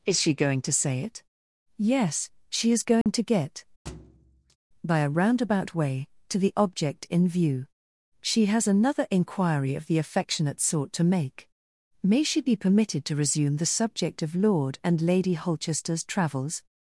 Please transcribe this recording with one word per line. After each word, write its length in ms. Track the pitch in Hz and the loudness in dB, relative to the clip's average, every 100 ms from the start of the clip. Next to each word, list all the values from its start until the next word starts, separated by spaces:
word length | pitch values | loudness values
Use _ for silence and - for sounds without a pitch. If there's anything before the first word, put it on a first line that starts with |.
Is 160 | - 180 | 0 0
she 140 | 180 | 0
going 300 | 135 143 135 | 2 2 0
to 80 | 139 | 0
say 300 | 143 151 127 | -2 0 -4
it? 220 | 196 - _ _ _ _ _ - | -6 -12 _ _ _ _ _ -4
Yes. 520 | 208 269 185 - - - _ | 0 2 0 -2 -8 -14 _
She 200 | - 226 | -2 2
is 100 | 233 | 0
going 300 | - 226 226 | 2 2 2
to 100 | 214 | -2
get, 400 | 220 214 143 - - - - - - _ _ _ _ _ _ _ | 0 0 0 -8 -20 -16 -14 -14 -20 _ _ _ _ _ _ _
by 160 | 165 160 | 0 0
a 100 | 147 | 2
roundabout 600 | 156 202 247 220 202 - | 2 2 2 0 -2 -2
way, 360 | 165 143 131 143 - _ | -4 -2 -4 -8 -16 _
to 100 | 196 | 0
the 120 | 196 - | 0 2
object 500 | 202 - 147 - - | 0 0 -4 -4 -2
in 180 | 175 180 | 0 2
view. 400 | 175 165 131 135 _ _ _ _ _ | 2 0 0 -6 _ _ _ _ _
She 260 | - 226 208 | -2 2 2
has 200 | 220 220 | 2 2
another 400 | 196 247 294 - | 2 2 0 0
inquiry 640 | 190 170 - 180 147 135 143 | 0 0 0 0 0 0 -4
of 100 | 156 | -2
the 140 | 160 | -2
affectionate 600 | 151 196 - - 147 - | 0 -4 -4 -2 -2 -2
sort 320 | - 160 135 | -2 -2 -4
to 100 | - | 0
make. 440 | 170 185 131 - - _ _ _ _ _ | 2 2 -2 -8 -20 _ _ _ _ _
May 220 | 185 240 | 2 2
she 180 | 302 311 | 2 -2
be 140 | 262 226 | 0 0
permitted 480 | 185 202 214 151 - | 4 2 2 -4 -4
to 100 | 147 | -2
resume 420 | 143 156 147 147 | 0 0 0 0
the 140 | 165 | -2
subject 520 | - 226 - 165 - | -2 -2 -2 -6 -4
of 100 | 156 | -4
Lord 460 | 180 214 180 135 - | 0 2 2 -2 -4
and 180 | 175 170 | 0 2
Lady 340 | 165 185 180 | 2 2 0
Holchester's 680 | 170 180 156 - 151 - 165 | -2 -2 -4 -4 -4 -4 -6
travels? 640 | - - 160 135 135 - _ _ | -4 -2 -2 -2 -6 -8 _ _